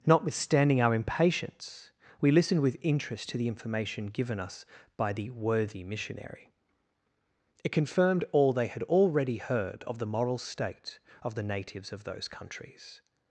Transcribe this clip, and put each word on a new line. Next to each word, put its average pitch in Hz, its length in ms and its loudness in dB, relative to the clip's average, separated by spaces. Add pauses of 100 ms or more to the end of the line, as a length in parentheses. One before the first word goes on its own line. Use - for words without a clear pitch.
Notwithstanding 143 760 4
our 117 140 6
impatience, - 960 -2 (280)
we 143 120 4
listened 165 300 4
with 135 200 2
interest 147 480 -2
to - 80 -6
the 120 100 0
information 110 600 -4
given 117 320 -4
us - 260 -10 (320)
by 104 160 0
the 104 160 -4
worthy 110 540 -2
missionary. - 680 -10 (1120)
It 160 80 -4
confirmed 180 600 2
all 139 220 6
they 120 140 0
had 113 160 -8
already 147 540 2
heard 101 460 -2
of 117 160 -8
the 110 80 -4
moral 120 320 0
state - 600 -10 (220)
of 113 140 -6
the 110 80 -4
natives 101 500 -6
of 101 100 -12
those 95 240 -8
countries. - 760 -16 (300)